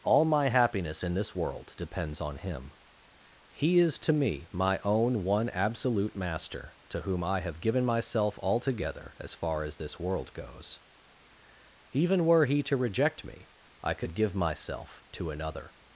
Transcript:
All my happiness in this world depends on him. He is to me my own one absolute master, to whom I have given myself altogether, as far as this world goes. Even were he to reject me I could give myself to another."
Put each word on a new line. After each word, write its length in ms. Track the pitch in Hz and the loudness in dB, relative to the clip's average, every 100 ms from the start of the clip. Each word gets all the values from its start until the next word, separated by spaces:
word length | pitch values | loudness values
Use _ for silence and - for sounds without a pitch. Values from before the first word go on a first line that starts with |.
All 220 | 95 127 | 6 4
my 240 | 160 151 139 | 6 2 4
happiness 540 | 123 120 101 80 - | 4 4 2 -2 -2
in 100 | 90 | 0
this 220 | 90 107 | 0 -2
world 380 | 92 78 67 - - | -2 -2 -4 -12 -10
depends 420 | 85 - 78 76 | -6 -4 -4 -4
on 180 | 76 73 | -4 -4
him. 360 | 95 71 67 - - - - - - - - | -6 -6 -8 -16 -20 -20 -20 -20 -20 -20 -20
He 280 | - 156 180 | -2 2 4
is 220 | 170 - | 4 2
to 140 | - | 0
me 340 | 156 127 71 82 | 2 2 0 -6
my 280 | 90 95 95 | 0 2 2
own 400 | 101 107 120 120 | 2 2 2 2
one 260 | 90 104 117 | 2 2 2
absolute 680 | 92 104 117 127 107 104 | 0 0 0 0 2 0
master, 600 | 101 90 80 - - - - - | -2 -4 -4 -6 -8 -10 -16 -8
to 120 | 82 | -4
whom 220 | 95 90 | -2 -2
I 180 | 85 95 | 0 0
have 180 | 85 82 | -2 -2
given 260 | 110 123 | 0 2
myself 540 | 123 117 - 113 104 - | 2 0 0 0 0 0
altogether, 760 | 95 113 139 113 76 - - - | 0 2 0 -2 -4 -6 -12 -12
as 140 | - | -10
far 300 | - 82 78 | -4 -2 0
as 120 | 76 | -2
this 240 | - 76 - | -4 -8 -4
world 340 | 87 92 78 | -2 -2 -4
goes. 460 | - 80 80 - - - - - - - - - - - - - | -10 -12 -12 -12 -12 -18 -20 -20 -20 -20 -20 -20 -20 -20 -20 -4
Even 340 | 135 170 185 | 0 2 4
were 200 | 165 165 | 4 6
he 180 | 131 143 | 4 2
to 140 | 135 131 | 2 0
reject 460 | 123 98 151 - | 0 2 0 0
me 260 | - - - - - - | -14 -16 -20 -20 -20 -6
I 100 | 82 | -4
could 200 | 82 80 | -2 -4
give 200 | 85 107 | 0 0
myself 680 | 92 82 76 - 69 - - - | 2 0 0 -4 -6 -10 -18 -18
to 160 | - 85 | -6 -4
another." 440 | 76 78 73 - - - | -4 -4 -6 -12 -20 -20